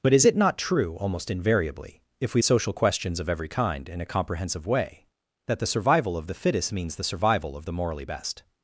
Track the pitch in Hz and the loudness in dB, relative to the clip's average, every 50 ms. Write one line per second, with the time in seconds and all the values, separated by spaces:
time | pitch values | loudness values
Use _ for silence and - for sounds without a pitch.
0 | - 135 135 139 139 233 165 202 208 180 - - - - 180 160 104 82 80 - | 6 6 6 8 8 6 6 6 2 2 2 -2 -4 0 0 0 0 -2 -4 -4
1 | 98 98 90 87 - - 92 90 87 110 113 104 82 76 - - - - - _ | -2 -2 -2 -4 -4 -4 -4 0 2 2 4 4 2 0 -4 -8 -14 -14 -16 _
2 | _ _ _ _ 131 117 - 120 113 - 127 113 - 113 - - - 101 - - | _ _ _ _ -6 0 2 2 4 6 4 4 4 0 -2 2 2 2 2 0
3 | - 95 85 85 85 85 87 80 80 78 - 127 120 98 78 69 71 - 82 85 | -4 -4 -4 -2 -2 -2 -2 -2 -4 -4 -2 -2 0 0 -2 -4 -8 -10 -8 -8
4 | 85 - - 98 87 - 90 78 95 87 - 87 76 95 123 131 95 - - - | -8 -4 -2 -2 -2 -2 -4 -4 -4 -4 -6 -6 -2 0 0 0 0 -2 -8 -20
5 | _ _ _ _ _ _ _ _ _ - 120 - - - - 117 95 131 151 170 | _ _ _ _ _ _ _ _ _ -6 -4 -2 -2 -2 -2 0 4 4 4 4
6 | 127 98 85 82 80 87 92 - - 180 147 92 - - 104 95 87 82 - - | 2 0 -4 -4 -4 -6 -10 -2 -2 0 0 0 -2 -2 -4 -4 -4 -6 -6 -6
7 | 85 - - 85 107 107 110 90 78 76 69 73 78 90 85 87 87 85 80 73 | -6 -6 -2 0 2 2 2 2 -2 -6 -8 -8 -8 -6 -4 -2 -2 -2 -4 -6
8 | 67 62 78 69 - - - - _ _ _ _ | -8 -10 -10 -8 -8 -10 -10 -10 _ _ _ _